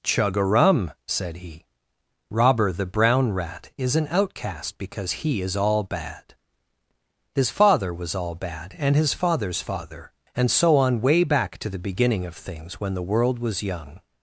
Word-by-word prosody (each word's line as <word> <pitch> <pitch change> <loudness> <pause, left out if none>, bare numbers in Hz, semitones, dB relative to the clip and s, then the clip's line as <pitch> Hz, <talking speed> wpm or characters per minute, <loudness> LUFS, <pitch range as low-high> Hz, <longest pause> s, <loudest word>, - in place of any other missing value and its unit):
"Chug 100 -5 +1
a 100 - +2
rum!" 110 - +4
said 85 -3 -3
he, 85 -3 -14 0.7
"Robber 115 -2 +4
the 95 +2 -4
Brown 115 +4 +3
Rat 90 -2 -7
is 130 +1 0
an 160 -1 +1
outcast 145 - -3
because 95 -2 -5
he 145 -11 -2
is 95 0 -3
all 105 +1 +1
bad. 95 - -9 1.0
His 135 -4 +2
father 120 - +4
was 85 +1 -5
all 85 -2 -4
bad, 85 +1 -9
and 140 -1 +2
his 150 -1 +3
father's 140 - -1
father, - - -9 0.2
and 125 0 +2
so 165 +1 +5
on 130 -4 +2
way 150 +8 +4
back 145 -7 0
to 110 - -6
the 95 -2 -7
beginning 100 +2 0
of 85 -1 -10
things 85 -1 -11
when 100 -2 -4
the 90 - -4
world 120 +6 +1
was 115 -6 -2
young. 85 -8 -7
105 Hz, 175 wpm, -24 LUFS, 90-130 Hz, 1.0 s, so